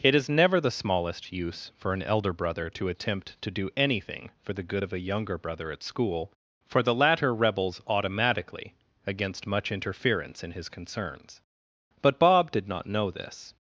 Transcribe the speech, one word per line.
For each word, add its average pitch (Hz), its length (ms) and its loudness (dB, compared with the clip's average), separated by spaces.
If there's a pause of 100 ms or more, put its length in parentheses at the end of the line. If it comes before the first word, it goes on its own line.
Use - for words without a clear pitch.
It 135 120 8
is 139 120 4
never 175 320 4
the 135 120 2
smallest 87 600 -2
use 87 460 -6
for 95 160 -2
an 95 80 -2
elder 101 320 0
brother 85 380 -4
to - 160 -4
attempt 95 560 -4
to 104 80 -4
do 95 260 -4
anything 135 540 -2 (100)
for - 100 -8
the 98 120 -4
good 98 200 -2
of 95 120 -4
a 92 60 -4
younger 98 380 -4
brother 80 340 -6
at 73 120 -10
school, 87 480 -2 (340)
for - 160 2
the 120 140 2
latter 143 400 4
rebels 104 500 2
automatically 101 920 -2 (300)
against 98 400 -4
much 101 280 -2
interference 95 680 -4
in 87 120 -10
his 85 160 -10
concerns; - 720 -10 (600)
but 139 160 4
Bob 175 320 6
did 101 160 0
not 92 220 -4
know 104 240 0
this. - 420 -14 (200)